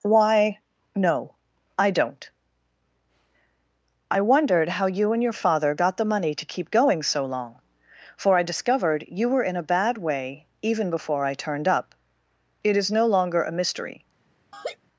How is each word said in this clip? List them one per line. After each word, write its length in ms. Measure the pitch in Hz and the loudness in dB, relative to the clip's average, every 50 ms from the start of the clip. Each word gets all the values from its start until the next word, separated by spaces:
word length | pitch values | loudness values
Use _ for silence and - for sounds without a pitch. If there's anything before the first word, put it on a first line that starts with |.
| - | 2
"Why 540 | 208 220 220 214 214 220 214 208 214 202 - _ _ _ _ _ _ _ | 4 4 6 6 6 4 4 2 2 -2 -8 _ _ _ _ _ _ _
no. 400 | 196 190 175 151 123 120 - _ _ _ _ _ _ _ _ _ | 0 2 2 2 0 -4 -8 _ _ _ _ _ _ _ _ _
I 140 | - 196 202 | 0 0 2
don't" 360 | 185 170 123 120 - _ - - _ _ _ _ _ _ _ _ _ _ _ _ _ _ _ _ _ _ _ _ _ _ _ _ _ _ _ _ _ _ _ _ _ _ _ _ | 2 2 0 0 -2 _ -20 -20 _ _ _ _ _ _ _ _ _ _ _ _ _ _ _ _ _ _ _ _ _ _ _ _ _ _ _ _ _ _ _ _ _ _ _ _
"I 80 | - 196 | -2 -2
wondered 480 | 202 214 262 302 311 247 185 170 160 | 2 4 4 4 4 2 2 2 2
how 200 | 165 175 185 196 | 0 -2 -2 -2
you 260 | 190 185 190 208 208 226 | -2 0 0 0 0 0
and 80 | 233 | 0
your 160 | 240 233 - | -2 -4 -4
father 380 | - - 185 160 156 151 147 147 | 0 0 0 2 2 0 0 0
got 240 | 147 175 185 185 | 2 0 0 0
the 100 | - 220 | 0 -2
money 260 | 214 214 208 180 156 147 | -2 0 -2 -2 -2 -4
to 180 | - - - - | -6 -10 -10 -8
keep 160 | 185 165 _ | -10 -8 _
going 320 | - 220 277 277 185 160 | 2 2 4 4 2 0
so 240 | 147 - - 147 135 | -2 -4 -4 -4 -4
long, 340 | 131 131 127 123 117 113 - _ _ _ _ _ _ - - - - - | -4 -4 -6 -8 -10 -14 -20 _ _ _ _ _ _ -20 -20 -20 -20 -20
for 220 | - - 196 190 | -2 2 4 4
I 40 | 175 | 4
discovered 640 | 175 165 170 - - 240 254 262 202 160 156 151 143 - | 2 0 -4 -4 0 0 0 2 2 0 0 0 -4 -8
you 180 | 175 185 226 | -4 -2 -2
were 160 | 240 262 262 226 | 0 0 0 0
in 140 | - 180 | -2 -4
a 120 | 180 160 - | -4 -2 0
bad 280 | 175 180 202 226 247 | 0 2 2 0 -2
way 480 | 226 175 160 143 135 131 131 139 139 _ _ _ _ | -2 -2 -2 -2 -2 -4 -8 -10 -14 _ _ _ _
even 280 | - 220 226 220 208 180 | -2 -2 -2 0 -2 -2
before 360 | 165 165 - - 151 143 139 | -2 -4 -2 -2 -2 0 0
I 80 | 139 139 | -2 -4
turned 340 | - - 156 147 143 151 | -4 -6 -6 -4 -2 0
up. 260 | 185 170 127 - _ _ _ _ _ _ _ _ _ _ _ _ _ _ _ - | 0 0 0 -2 _ _ _ _ _ _ _ _ _ _ _ _ _ _ _ -2
It 140 | 214 202 | 0 0
is 120 | 202 190 196 | 0 0 0
no 160 | 208 220 233 | 0 2 2
longer 380 | 233 208 185 180 180 165 170 - | 4 2 2 0 0 0 -2 -2
a 80 | - | -2
mystery. 540 | 165 175 180 - - - 92 - - - _ _ _ _ _ _ _ _ _ _ - - - - - _ _ _ _ | -2 -4 -4 -4 -4 -8 -10 -12 -14 -18 _ _ _ _ _ _ _ _ _ _ -20 -14 -14 -14 -14 _ _ _ _